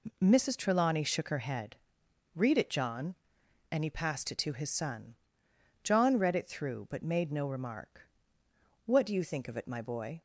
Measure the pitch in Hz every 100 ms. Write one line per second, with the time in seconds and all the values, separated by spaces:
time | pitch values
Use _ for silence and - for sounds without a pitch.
0 | - _ 190 254 - 254 - 180 165 160
1 | 147 - - 143 117 127 107 - _ _
2 | _ _ _ 165 247 294 - - 127 117
3 | 160 185 _ _ _ _ _ 156 156 -
4 | 160 139 - - 156 127 147 - 151 113
5 | 110 - _ _ _ _ _ _ - 214
6 | 254 254 185 175 - - 143 113 104 135
7 | 160 170 165 147 143 131 127 110 - -
8 | - _ _ _ _ _ _ _ - 262
9 | 214 196 165 143 123 117 - 120 113 120
10 | 110 165